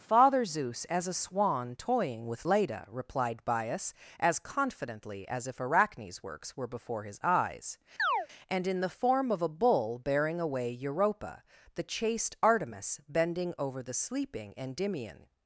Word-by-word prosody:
"Father 255 Hz, +3 st, +7 dB
Zeus 145 Hz, -, -4 dB
as 180 Hz, +2 st, -1 dB
a 185 Hz, -, -3 dB
swan 165 Hz, -10 st, 0 dB
toying 125 Hz, -, -1 dB
with 115 Hz, +7 st, -7 dB
Leda," 195 Hz, +2 st, +2 dB
replied 125 Hz, -2 st, -3 dB
Bias 115 Hz, +9 st, -1 dB, 0.3 s
as 170 Hz, -1 st, +4 dB
confidently 110 Hz, -, -4 dB
as 125 Hz, 0 st, -4 dB
if 130 Hz, -, -8 dB
Arachne's 125 Hz, -, +2 dB
works -, -, -11 dB
were -, -, -4 dB
before 110 Hz, -3 st, -7 dB
his 100 Hz, -1 st, -12 dB
eyes, 180 Hz, +1 st, +1 dB, 0.7 s
"and 185 Hz, 0 st, -1 dB
in 185 Hz, -1 st, 0 dB
the 185 Hz, -, +1 dB
form 255 Hz, +3 st, +2 dB
of 200 Hz, -4 st, +1 dB
a 170 Hz, -, +2 dB
bull 155 Hz, -, +3 dB
bearing 150 Hz, +5 st, +1 dB
away 130 Hz, -7 st, -2 dB
Europa, 160 Hz, +12 st, -1 dB, 0.3 s
the -, -, -4 dB
chaste 225 Hz, -1 st, -1 dB
Artemis 155 Hz, -, +3 dB
bending 170 Hz, +3 st, 0 dB
over 130 Hz, -2 st, -4 dB
the 125 Hz, 0 st, -8 dB
sleeping 250 Hz, -, -3 dB
Endymion." 130 Hz, -, -5 dB
155 Hz, 150 wpm, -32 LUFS, 120-200 Hz, 0.7 s, Father